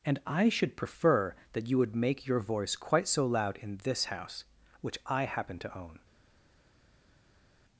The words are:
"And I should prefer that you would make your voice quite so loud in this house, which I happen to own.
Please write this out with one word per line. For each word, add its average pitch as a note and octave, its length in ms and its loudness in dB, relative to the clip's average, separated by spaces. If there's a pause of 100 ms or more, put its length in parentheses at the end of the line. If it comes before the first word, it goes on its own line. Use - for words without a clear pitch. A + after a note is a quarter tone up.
"And C#3 220 2
I F3 220 4
should - 280 0
prefer A#2 580 2 (180)
that A2+ 140 -2
you B2+ 100 2
would A2+ 180 2
make A#2+ 320 0
your B2 120 2
voice G#2 360 -2
quite - 320 2
so C#3+ 180 2
loud A2 320 0
in G2+ 200 -8
this B2+ 280 -2
house, F2 380 -10 (380)
which - 240 -6
I C3+ 200 0
happen G2+ 340 -6
to - 180 -10
own. E2+ 220 -12 (1800)